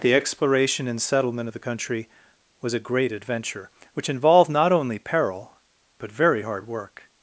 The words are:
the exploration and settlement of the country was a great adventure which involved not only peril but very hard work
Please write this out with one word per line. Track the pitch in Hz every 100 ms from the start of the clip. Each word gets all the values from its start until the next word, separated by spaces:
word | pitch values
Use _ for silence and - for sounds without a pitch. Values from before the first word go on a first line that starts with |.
the | 123
exploration | 131 143 - 143 135 135 - 127
and | 117
settlement | - 135 127 120
of | 117
the | 113 127
country | 117 - 117 110 _ _ _ _ _
was | 123
a | 117
great | 107 127 131
adventure | 107 - 117 113 104 - _ -
which | - -
involved | 131 147 180 156
not | 147 170
only | 175 131 107
peril | - 165 120 92 110 _ _ _ _ _
but | 107
very | 107 165 120
hard | 104 101 110
work | 117 101 - - _